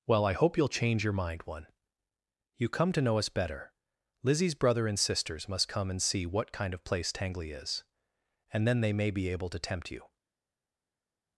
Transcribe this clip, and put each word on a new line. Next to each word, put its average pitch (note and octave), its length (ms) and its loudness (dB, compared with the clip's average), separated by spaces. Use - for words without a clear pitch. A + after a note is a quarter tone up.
Well, G#2+ 180 4
I G2 80 4
hope E3 240 2
you'll C#3+ 220 2
change A2+ 240 2
your G#2 100 0
mind E2+ 300 -4
one D#2 240 -10
you A#2 140 0
come F3 220 2
to D#3+ 100 2
know A#2 160 4
us G#2+ 100 0
better. D#2 460 -4
Lizzie's D3+ 320 2
brother A#2 320 2
and G#2 140 0
sisters - 500 -2
must F#2+ 180 0
come G2 220 -2
and F#2 100 -2
see F#2 280 0
what G2 240 -2
kind F#2 240 -4
of - 80 -14
place - 280 -2
Tangley F2+ 380 -4
is, - 340 -8
and G#2+ 140 4
then B2 140 4
they G#2+ 120 2
may G#2 160 2
be F#2+ 200 0
able F2+ 200 -2
to F2+ 80 -6
tempt F2 320 -6
you.' - 220 -12